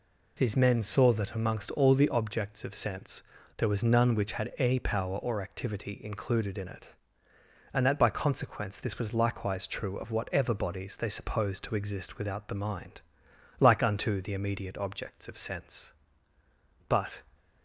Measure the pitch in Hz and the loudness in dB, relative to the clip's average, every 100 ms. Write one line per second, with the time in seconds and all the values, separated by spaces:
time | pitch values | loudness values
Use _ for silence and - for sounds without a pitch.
0 | _ _ _ - 123 127 127 120 107 - | _ _ _ -2 2 4 4 4 4 6
1 | 127 110 104 113 113 110 - - 135 135 | 6 4 -2 -2 -2 -2 -4 4 6 6
2 | 143 123 107 113 101 - 110 - 104 95 | 4 2 0 -4 -4 -6 -8 -4 -4 -4
3 | - - - - - - 110 101 113 120 | -8 -10 -10 -20 -20 -2 0 2 4 6
4 | 123 107 101 - 107 - 123 127 - 104 | 6 4 0 -2 -6 -2 0 2 0 -2
5 | 92 95 123 110 95 - 117 104 - 101 | -2 -4 -4 -4 -6 -6 -4 -4 -6 -10
6 | 107 104 - 117 101 95 90 92 - - | -10 -10 0 0 0 -4 -8 -10 -18 -20
7 | _ _ _ _ _ _ _ 139 127 147 | _ _ _ _ _ _ _ 2 2 4
8 | 117 - 147 135 - - 101 - 120 - | 2 4 0 0 -4 -8 -8 -4 -6 -4
9 | 110 113 117 - 101 95 - - 101 98 | -2 2 0 0 -4 -4 -4 -4 -4 -6
10 | 104 110 - 156 123 104 92 95 98 - | -4 -4 0 0 0 0 -2 -4 -8 -4
11 | 113 - - - 104 95 - 107 101 101 | -2 -2 -2 -2 -2 -4 -4 -4 -2 -6
12 | - - 101 101 - 101 104 92 - - | -6 -6 -6 -6 -6 -4 -4 -6 -10 -18
13 | _ _ _ - - - 127 110 117 101 | _ _ _ -20 -20 6 6 6 2 2
14 | - 101 95 98 101 95 92 - 98 98 | 0 -2 -4 -4 -4 -4 -6 -6 -6 -6
15 | - _ - - - 92 - - - _ | -10 _ -10 -4 -4 -4 -8 -10 -10 _
16 | _ _ _ _ _ _ _ _ _ 110 | _ _ _ _ _ _ _ _ _ 0
17 | 95 - - _ _ _ | 0 -14 -20 _ _ _